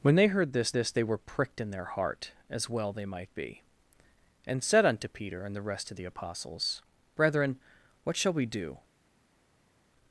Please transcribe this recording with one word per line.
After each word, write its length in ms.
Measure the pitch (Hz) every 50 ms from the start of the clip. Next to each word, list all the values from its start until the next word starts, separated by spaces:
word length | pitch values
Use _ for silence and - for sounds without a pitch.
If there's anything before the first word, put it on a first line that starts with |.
When 140 | - 139 151
they 120 | 180 208
heard 260 | 214 190 196 175 143 131
this 180 | 123 113 - -
this, 180 | 123 113 -
they 120 | - 120
were 140 | 117 110 110 104
pricked 420 | _ - - - 135 - _ -
in 100 | 117 104
their 160 | 101 92 87
heart," 460 | - - 98 92 76 - _ - - - - _ _
as 180 | - 113 - -
well 240 | 117 113 107 101
they 140 | 98 110 101
might 280 | 98 95 87 90 - _
be, 280 | 87 71 58 52 - _ _ _ _ _ _ _ _ _ _ _ _ _ _ _ _ _
"and 160 | - 131 131
said 220 | - - - 220 208
unto 240 | 160 113 110 - -
Peter 340 | - - 107 95 92 90
and 140 | 95 101 101
the 60 | 101
rest 280 | 101 104 98 95 - -
of 60 | 110
the 80 | 98 90
Apostles, 800 | 90 - - - 85 87 - - - 80 82 - - - - _ _ _ _ _ _ _
Brethren, 440 | - 156 156 147 147 143 139 127 - _ - - - _ _ _ _ _
what 120 | 160 170
shall 160 | - - 196
we 120 | 170 156 127
do?" 340 | 110 110 107 87 76 65 - _ _ _ _ _ _ _ _ _ _ _ _ _ _ _ _ _ _ _ _ _ _ _ _ _ _